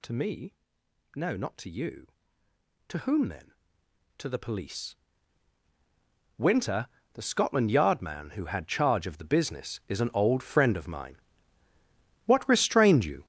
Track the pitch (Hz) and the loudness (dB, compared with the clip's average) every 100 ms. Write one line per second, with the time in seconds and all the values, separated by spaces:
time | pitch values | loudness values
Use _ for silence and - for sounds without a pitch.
0 | - 117 190 - 196 _ _ _ _ _ | -6 -4 -4 -6 -12 _ _ _ _ _
1 | _ 139 170 98 - - - 85 147 67 | _ -8 -6 -4 -8 -8 -12 -8 -8 -10
2 | 65 _ _ _ _ _ _ _ _ 170 | -20 _ _ _ _ _ _ _ _ -6
3 | - 302 165 69 - _ _ _ _ _ | 0 0 0 -4 -18 _ _ _ _ _
4 | _ - 135 123 - 104 76 - - - | _ -12 -8 -6 -4 -6 -6 -12 -14 -16
5 | _ _ _ _ _ _ _ _ _ _ | _ _ _ _ _ _ _ _ _ _
6 | _ _ _ - 139 247 - 101 120 _ | _ _ _ 0 2 2 0 -4 -6 _
7 | _ - - - 202 143 110 131 185 175 | _ -14 -6 -2 0 0 2 4 4 0
8 | 85 76 73 - 85 139 80 - 143 107 | -6 -10 -12 -10 -6 -6 -6 0 2 2
9 | 87 78 80 165 151 71 - - _ 101 | -2 -10 -2 0 0 -8 -12 -14 _ -2
10 | 120 107 107 127 - 151 131 90 73 76 | 0 2 2 2 2 4 4 2 -4 -10
11 | 67 69 _ _ _ _ _ _ _ _ | -12 -18 _ _ _ _ _ _ _ _
12 | _ _ - 262 - 233 - - 214 147 | _ _ 2 2 4 2 4 6 8 8
13 | 82 69 | 4 -6